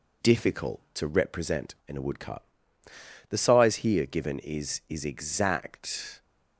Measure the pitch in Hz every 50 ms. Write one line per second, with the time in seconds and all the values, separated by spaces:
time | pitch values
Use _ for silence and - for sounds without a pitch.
0 | _ _ _ _ - 117 117 - - 98 82 - - 62 - - _ _ _ -
1 | - 76 78 92 73 - - 90 80 - 82 73 - - - _ _ - 71 69
2 | 65 69 67 - - - - - _ _ _ _ _ _ _ _ _ - - -
3 | - - - - _ _ - 107 - - 123 123 120 113 - - - 113 104 85
4 | 71 65 - 80 67 73 71 67 - 71 78 76 73 69 - - _ _ 80 78
5 | 73 73 65 - 78 76 - 95 101 98 90 - - - - _ - - - -
6 | - - - - _ _ _ _ _ _ _